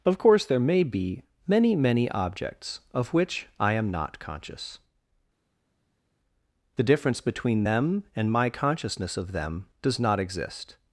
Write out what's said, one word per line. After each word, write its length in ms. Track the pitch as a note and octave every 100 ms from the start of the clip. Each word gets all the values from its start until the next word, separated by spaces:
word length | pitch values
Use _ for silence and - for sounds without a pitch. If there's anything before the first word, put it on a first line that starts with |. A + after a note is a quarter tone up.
Of 140 | - F#3+
course 280 | A#3 G#3+
there 140 | - B2+
may 240 | B2+ F#3
be 400 | D3+ G2+ F#2 F#2 _ _ -
many 280 | G#3 A#3
many 340 | F#3+ C3 A#2 A#2+
objects 720 | G2+ F2+ G2 - - - - _
of 220 | B2+ A#2+
which 340 | E3 F3+ - - _
I 140 | G#2
am 180 | A2 G#2+
not 280 | F2 D2+ -
conscious. 600 | - D2+ - - - - _ _ _ _ _ _ _ _ _ _ _ _ _ _ _ _ _ _ _
The 80 | -
difference 380 | A#2 D3 C3+ A#2+
between 440 | - - B2 A2
them 420 | G#2 A2+ D3+ G3+ - -
and 160 | G#2+
my 160 | A#2 B2
consciousness 680 | - C#3+ D3 G#2+ - F2+ -
of 160 | F2+
them 340 | F#2+ D2+ E2 G2 _
does 160 | C3+ A#2+
not 200 | A#2+ G2+
exist. 600 | F#2 F#2 B1 - - - _